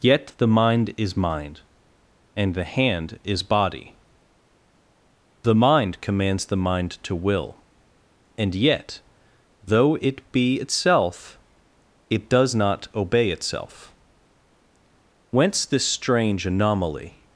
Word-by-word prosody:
Yet 135 +3 +3
the 120 - +3
mind 115 0 +3
is 105 -4 -3
mind, 80 -5 -4 0.7
and 100 -3 -1
the 90 - -3
hand 90 -6 -1
is 100 -3 -2
body. 100 -1 -1 1.5
The 115 -1 +4
mind 120 - +4
commands 95 -1 -1
the 100 0 -3
mind 90 -1 -2
to 95 - -5
will, 100 +3 -3 0.8
and 100 -4 -2
yet 95 - 0 0.6
though 120 +10 +3
it 135 0 -4
be 130 0 +1
itself 135 - +1 0.7
it 110 0 -3
does 125 -1 +4
not 100 -2 0
obey 105 +2 +1
itself. - - -7 1.4
Whence 145 +11 +2
this 135 -1 +1
strange 110 -8 0
anomaly 95 -4 -2
105 Hz, 110 wpm, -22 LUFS, 95-125 Hz, 1.5 s, The